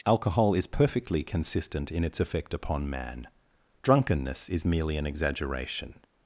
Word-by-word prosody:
Alcohol 110 Hz, -1 st, +4 dB
is 90 Hz, 0 st, +2 dB
perfectly 125 Hz, -, +1 dB
consistent 80 Hz, -3 st, -2 dB
in 85 Hz, +1 st, -1 dB
its 80 Hz, -, -1 dB
effect -, -, -2 dB
upon 70 Hz, -1 st, -4 dB
man. 60 Hz, -2 st, -8 dB, 0.6 s
Drunkenness 130 Hz, -, +3 dB
is 85 Hz, -3 st, -1 dB
merely 80 Hz, -3 st, +1 dB
an 75 Hz, -, -3 dB
exaggeration. 70 Hz, -3 st, -3 dB
80 Hz, 135 wpm, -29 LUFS, 70-90 Hz, 0.6 s, Alcohol